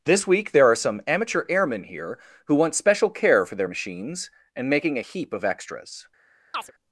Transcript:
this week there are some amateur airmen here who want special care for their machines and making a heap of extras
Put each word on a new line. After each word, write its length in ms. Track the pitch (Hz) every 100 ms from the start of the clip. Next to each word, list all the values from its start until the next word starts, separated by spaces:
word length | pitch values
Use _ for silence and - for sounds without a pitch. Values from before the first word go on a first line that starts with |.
this 200 | - 196
week 260 | 196 190 214
there 160 | 147 127
are 80 |
some 280 | 113 127 104
amateur 400 | - 170 226 175 -
airmen 360 | 180 175 107
here 340 | 85 85 82 123 - _
who 100 | -
want 180 | 147 160
special 380 | - 202 202 208
care 340 | - 202 113
for 80 | 90
their 140 | 101
machines 680 | 92 92 101 90 117 180 - _ _
and 140 | - 127
making 280 | 147 165 131
a 60 |
heap 320 | - 190 156
of 100 | 101
extras 640 | 98 90 - 73 - - - _ _ _ _ - - _ _